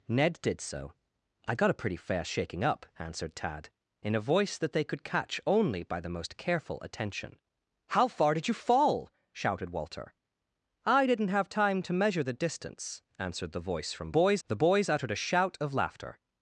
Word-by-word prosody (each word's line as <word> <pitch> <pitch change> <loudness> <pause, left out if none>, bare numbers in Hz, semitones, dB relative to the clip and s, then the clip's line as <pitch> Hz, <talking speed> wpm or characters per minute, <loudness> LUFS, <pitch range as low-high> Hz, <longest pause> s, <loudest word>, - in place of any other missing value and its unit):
Ned 150 +8 +3
did - - -1
so. 70 -1 -8 0.5
"I - - 0
got - - +4
a - - 0
pretty - - -3
fair - - -3
shaking - - -3
up," - - +1
answered 80 0 -8
Tad, - - -7 0.3
in 105 +1 -1
a 110 0 -2
voice 200 -1 +3
that 160 - -2
they 155 - +2
could 150 0 -7
catch - - -1
only 190 - +3
by 85 - -5
the 90 0 -9
most 85 -1 -7
careful 175 -4 -2
attention. 105 -4 -7 0.5
"How 250 - +5
far 155 -10 +3
did 160 0 -2
you 235 - +3
fall?" 250 +6 +3 0.2
shouted - - -2
Walter. - - -8 0.7
"I 270 0 +7
didn't 220 -6 +2
have 195 -3 +2
time 205 -3 +3
to 175 - -4
measure 185 -3 +3
the 130 -3 -5
distance," 170 -2 -5 0.2
answered 90 -2 -5
the 85 +2 -7
voice 85 -5 -3
from 80 -2 -9
boys. 190 +3 +5
The - - -1
boys 185 +5 +5
uttered 140 -6 +1
a 105 - -1
shout 180 +1 +2
of 145 -1 -3
laughter. 130 - -3
160 Hz, 190 wpm, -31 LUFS, -, 0.7 s, I